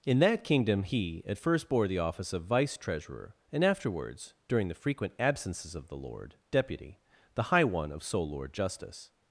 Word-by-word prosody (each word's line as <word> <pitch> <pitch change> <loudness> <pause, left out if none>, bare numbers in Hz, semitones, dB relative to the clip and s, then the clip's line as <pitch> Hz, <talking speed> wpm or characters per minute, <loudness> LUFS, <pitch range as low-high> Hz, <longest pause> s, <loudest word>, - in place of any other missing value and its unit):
In 130 -2 +4
that 210 +8 +6
kingdom 110 -9 +4
he 90 -5 -3
at 100 +1 -3
first 165 +8 +1
bore 120 -7 +3
the 95 -1 -1
office 85 +2 -3
of 90 -3 -3
vice 125 - +2
treasurer, - - -7 0.2
and 155 - +1
afterwards, 195 +1 0
during 115 -6 +2
the 85 - -6
frequent 140 - -3
absences 125 -8 -1
of - - -11
the 70 - -10
lord 70 -1 -12
deputy, - - -1 0.3
the - - +1
high 180 -2 +6
one 85 - 0
of 75 +3 -11
sole 85 -2 -1
lord 70 -2 -8
justice. - - -6
105 Hz, 185 wpm, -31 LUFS, 85-140 Hz, 0.3 s, that